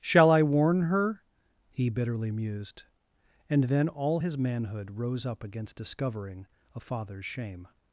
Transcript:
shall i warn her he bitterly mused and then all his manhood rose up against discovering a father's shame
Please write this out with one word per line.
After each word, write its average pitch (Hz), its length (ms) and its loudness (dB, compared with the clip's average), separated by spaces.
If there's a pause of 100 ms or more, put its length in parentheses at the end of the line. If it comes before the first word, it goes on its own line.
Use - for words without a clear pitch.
shall 165 280 8
i 160 100 6
warn 151 440 4
her 202 360 0 (500)
he 123 200 0
bitterly 113 400 -2
mused 107 540 -6 (640)
and 143 140 4
then 143 220 2
all 156 340 -2
his 165 200 -4
manhood 110 540 -4
rose 120 340 -4
up 117 160 -6
against 107 320 -10
discovering 104 720 -6 (260)
a 123 60 -12
father's 104 460 -8
shame 92 420 -10 (260)